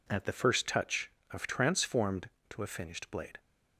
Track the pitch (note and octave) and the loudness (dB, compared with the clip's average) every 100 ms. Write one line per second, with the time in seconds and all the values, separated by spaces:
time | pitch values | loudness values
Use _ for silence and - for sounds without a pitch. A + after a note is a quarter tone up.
0 | _ G2+ - - B2+ - - A2+ - - | _ -2 -2 2 4 4 2 0 0 -4
1 | - _ _ - - - C3 F#3+ - C3 | -6 _ _ -8 -4 2 2 4 2 2
2 | G2+ F#2+ - _ _ - G2+ - E2+ E2+ | 2 0 -6 _ _ -8 -6 -6 -8 -8
3 | - F#2+ - - _ _ _ | -8 -8 -8 -14 _ _ _